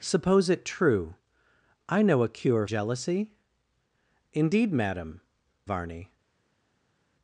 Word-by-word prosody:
Suppose 190 0 +3
it 180 - +1
true, 85 -5 +1 0.7
I 195 +6 +2
know 155 - +5
a 115 - -1
cure 115 -1 0
jealousy." 125 - -3 1.0
"Indeed, 195 +6 +2
madam?" 95 -9 -4 0.4
Varney. 85 -2 -8
120 Hz, 90 wpm, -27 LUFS, -, 1.0 s, know